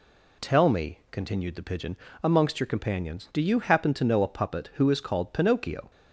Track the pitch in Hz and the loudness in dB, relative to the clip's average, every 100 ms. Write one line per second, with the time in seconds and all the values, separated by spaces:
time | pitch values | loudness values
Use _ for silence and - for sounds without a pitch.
0 | _ _ _ _ - 139 170 92 78 - | _ _ _ _ 2 4 6 4 -2 -10
1 | _ - 95 101 87 85 82 92 82 90 | _ -8 -4 -4 -4 -8 -8 -6 -6 -10
2 | - - 160 165 156 - 127 113 - 92 | -14 -4 2 4 2 -2 -4 -2 -2 -2
3 | 82 85 - 147 165 233 - 160 156 139 | -4 -8 -6 -4 0 0 2 2 2 0
4 | 123 110 98 - 98 85 - - 139 139 | 2 2 2 -2 -4 -4 -8 0 2 2
5 | - 92 90 - 185 247 - 80 - _ | -2 -2 -2 0 2 0 -2 -10 -12 _
6 | _ | _